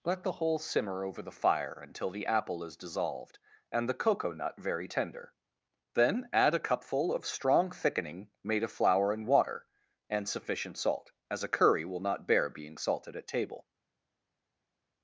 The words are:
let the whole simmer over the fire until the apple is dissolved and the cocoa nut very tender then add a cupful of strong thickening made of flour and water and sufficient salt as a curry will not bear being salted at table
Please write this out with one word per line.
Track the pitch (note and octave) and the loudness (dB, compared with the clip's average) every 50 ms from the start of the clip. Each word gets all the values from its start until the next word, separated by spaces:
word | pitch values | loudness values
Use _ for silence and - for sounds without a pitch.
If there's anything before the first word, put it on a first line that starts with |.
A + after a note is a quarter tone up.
| _ | _
let | E3+ F#3 F#3 F#3 | -2 -4 -2 -2
the | F#3+ - | -4 -2
whole | - D#3+ D#3+ D#3+ | 0 0 0 0
simmer | D#3 - - - D3 A2+ G2 F#2+ F#2+ G2 | 0 -2 0 0 0 0 0 -4 -4 -4
over | F#2+ F2+ A2 | -4 -4 -6
the | F2+ F2+ | -10 -10
fire | - - - G2 E2 D#2 C#2+ C#2+ D#2 D#2 | -8 2 2 2 4 4 0 -6 -8 -10
until | D2 C#2+ - - - F#2+ | -14 -14 -8 -6 -6 -4
the | F#2 G#2 - | -4 -4 -2
apple | - A2+ A2 G#2 - F2+ E2 E2+ | 0 0 0 0 0 -4 -4 -4
is | E2 D#2 | -8 -8
dissolved | _ F#2 F2 E2 G2 F2 D#2+ C#2+ B1+ B1 _ - - _ _ - _ _ _ | _ -12 -6 -2 -2 -2 -2 -4 -8 -12 _ -20 -20 _ _ -20 _ _ _
and | - A#2+ A#2 | -2 -2 0
the | A#2 B2+ | 0 -2
cocoa | - - A3+ G#3 - - F#2+ | 2 2 2 2 2 0 -4
nut | E2 D#2+ D2 D#2 - | -4 -2 -4 -4 -4
very | - F#2 F#2+ F2 E2+ F#2 | -4 -4 -2 -2 -2 -4
tender | F#2 - - A2 E2+ - - - - _ _ _ _ _ _ _ _ _ _ _ _ _ | -2 -2 -2 -2 -2 -6 -12 -14 -16 _ _ _ _ _ _ _ _ _ _ _ _ _
then | A#2+ A#2+ B2+ F3+ B3 B3 - | 4 4 4 4 0 -4 0
add | - A2 B2 D3 D#3 | 4 4 4 6 4
a | D#3+ | 2
cupful | - - B2+ - - - C#3 C3+ D#3+ F3+ D#3 | 0 0 -2 -2 -2 -4 -2 -2 0 0 -2
of | E3+ - | -2 -4
strong | - - - - C3+ C3+ D#3+ F#3 F3+ | -6 -10 -2 2 4 4 4 4 2
thickening | F3+ - - - - - F2 D2+ D#2 F#2 G#2 _ _ _ | -4 -2 -2 0 0 0 -4 -4 -10 -12 -12 _ _ _
made | - G#2 A2 G#2+ A2 | -4 -2 0 0 0
of | G#2+ | -2
flour | - - A2+ F#2+ F#2 G2 G2+ G2+ | 0 2 4 6 6 6 4 2
and | G#2+ A2 A2 | 0 -2 0
water | A2 C#3 B2+ F#2 B1+ - - - _ _ _ _ _ _ _ _ _ | 4 4 4 4 2 -4 -10 -12 _ _ _ _ _ _ _ _ _
and | G#2+ G#2 G2+ | -4 -2 -2
sufficient | - - A2 - - G2 - - F#2+ F2 | -4 -6 -6 -4 -4 -4 -4 -4 -8 -8
salt | - - G#2 D#2 - - - _ _ _ _ | -2 -2 -2 -2 -2 -8 -16 _ _ _ _
as | G#2 G2 G2+ | -6 -6 -2
a | |
curry | - - - F#3 D3 G#2+ E2 D#2 | -4 2 4 6 6 6 4 0
will | F2+ F#2 F2+ | -4 -6 -4
not | F#2+ G2 F#2+ - - | -2 -2 -4 -4 0
bear | - A#2 F#2+ D2+ C#2+ | 2 2 2 2 0
being | - D2+ D2+ D2+ D#2 | -4 -10 -12 -12 -10
salted | - - - F2 D2 - - D#2+ | -6 -2 -2 -2 -2 -4 -10 -12
at | E2+ - | -12 -10
table | - - B2+ A2 F2+ - - _ _ _ _ _ _ _ _ _ _ _ _ _ _ _ _ _ _ _ _ _ _ _ _ _ _ _ _ | -4 -4 -4 -4 -4 -6 -16 _ _ _ _ _ _ _ _ _ _ _ _ _ _ _ _ _ _ _ _ _ _ _ _ _ _ _ _